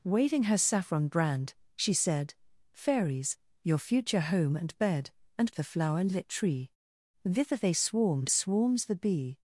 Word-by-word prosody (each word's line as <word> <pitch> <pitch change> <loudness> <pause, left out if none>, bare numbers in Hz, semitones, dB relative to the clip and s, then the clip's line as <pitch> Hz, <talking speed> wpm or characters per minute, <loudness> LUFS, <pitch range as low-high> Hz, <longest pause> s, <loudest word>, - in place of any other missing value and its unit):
Waving 255 +9 +2
her 215 -1 +3
saffron 175 -6 +2
brand, 145 -4 -1 0.2
she 205 - +1
said: 150 -2 +1 0.4
'Fairies! 160 - -1 0.3
your 160 -3 +2
future 230 - 0
home 160 -3 +1
and 160 0 -6
bed!' 170 -10 -1 0.3
And 230 0 +1
the 155 -3 -5
flower 160 +3 -1
lit 190 -2 -2
tree, 135 -10 -2 0.5
Thither 280 - 0
they 195 -6 +1
swarmed 165 -7 +1
swarms 230 +5 +3
the 210 - -2
bee! 155 -9 -3
180 Hz, 145 wpm, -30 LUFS, 150-215 Hz, 0.5 s, her